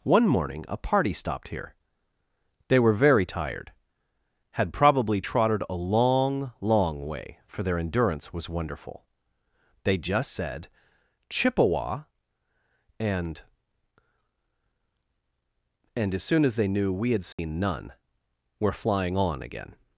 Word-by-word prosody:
One 205 - +6
morning 80 - 0
a - - -6
party - - +1
stopped - - -5
here. - - -10 0.9
They 130 - +7
were 115 +3 +5
very 135 -9 +7
tired. 90 - -6 0.8
Had 85 - -2
probably 130 -9 +4
trotted 110 +2 +1
a 90 - -4
long, 130 +8 +1
long 95 -9 +1
way 75 -1 -10
for 105 - -8
their 90 -3 -1
endurance 85 -1 -1
was 85 -2 -7
wonderful. 85 -4 -8 0.8
They 95 - +2
just 85 - 0
said - - -5 0.6
"Chippewa?" - - +2 0.9
and 90 -7 -3 2.6
and 100 -5 -1
as 95 - -2
soon 160 -3 +4
as 125 -5 +1
they 110 -4 +1
knew 100 -1 0
we 115 +7 -1
had 105 -6 0
seen 80 -1 -4
none 95 -5 -3 0.7
were - - +1
flying 95 -4 -1
on 85 -9 0
again. - - -12
100 Hz, 125 wpm, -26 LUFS, 85-120 Hz, 2.6 s, They